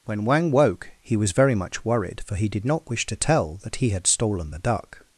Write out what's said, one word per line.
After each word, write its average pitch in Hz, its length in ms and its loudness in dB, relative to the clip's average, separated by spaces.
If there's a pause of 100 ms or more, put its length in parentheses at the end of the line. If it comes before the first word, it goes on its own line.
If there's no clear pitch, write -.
When 107 200 -4
Wang 156 260 2
woke, 123 380 2 (100)
he - 160 -2
was 104 160 2
very 135 220 4
much 95 320 -4
worried, 113 400 -2
for 101 100 -6
he 104 140 0
did 101 160 -4
not 151 240 -2
wish 117 160 -2
to 117 100 -6
tell 98 420 2
that - 200 -10
he 123 140 2
had 92 160 -2
stolen 98 440 0
the 73 100 -12
Duck. - 460 -4 (120)